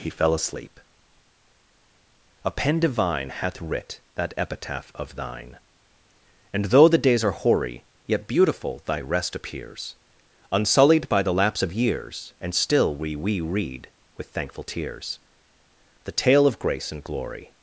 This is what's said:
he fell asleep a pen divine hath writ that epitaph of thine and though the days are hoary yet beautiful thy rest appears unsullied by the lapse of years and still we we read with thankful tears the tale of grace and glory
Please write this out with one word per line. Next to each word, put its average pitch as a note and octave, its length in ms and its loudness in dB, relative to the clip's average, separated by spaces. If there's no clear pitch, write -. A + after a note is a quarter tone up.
he E2 80 -6
fell D#2+ 240 2
asleep - 460 -6
a F#2+ 60 0
pen D#3 300 0
divine F#2 500 0
hath - 340 -6
writ D#2 380 -6
that F2 220 -4
epitaph - 580 -8
of - 220 -10
thine B1 420 -12
and G2+ 140 0
though C3+ 200 10
the E3 100 6
days A#2+ 280 2
are G2 80 2
hoary C2+ 500 0
yet G#2+ 220 -2
beautiful B2+ 560 0
thy D2+ 160 -2
rest D#2 340 -4
appears - 600 -12
unsullied C#3 560 4
by G2 140 2
the F2+ 100 0
lapse G2 300 0
of F2 100 -2
years F2 680 -4
and F2 140 -6
still G#2+ 400 2
we D2+ 220 -6
we F#2 240 -2
read D#2+ 480 -4
with - 100 -10
thankful D2+ 360 -8
tears C2 560 -8
the G2+ 80 -8
tale C#3+ 340 4
of A2 140 0
grace D2 320 -4
and D2+ 100 -10
glory B1 480 -8